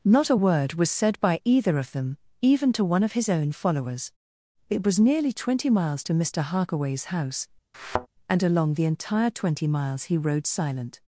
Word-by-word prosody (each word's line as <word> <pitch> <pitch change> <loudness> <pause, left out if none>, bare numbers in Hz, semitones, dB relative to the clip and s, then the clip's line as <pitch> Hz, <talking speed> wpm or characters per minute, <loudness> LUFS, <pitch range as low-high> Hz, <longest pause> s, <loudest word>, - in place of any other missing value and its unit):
Not 270 +9 +5
a - - +6
word 170 - +2
was 170 -1 +2
said 215 +2 +1
by 175 -5 +1
either 240 - +3
of 135 -1 -5
them, 135 0 -5 0.2
even 270 +1 +5
to 215 -3 0
one 180 +2 +2
of 220 - 0
his 235 0 -1
own 155 -6 0
followers. 135 -7 -3 0.6
It 210 -1 -2
was 200 -2 +3
nearly 270 +5 +4
twenty 255 +5 -1
miles 165 - +1
to 170 - -2
Mister 165 0 0
Harkaway's 150 -5 -3
house, 145 -7 -4 0.8
and 185 0 +1
along 170 -4 +2
the 165 +2 0
entire 210 +8 0
twenty 170 -8 -2
miles 140 -3 -2
he 175 -2 0
rode 150 -1 -1
silent. 135 - -4
175 Hz, 185 wpm, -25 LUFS, 150-215 Hz, 0.8 s, a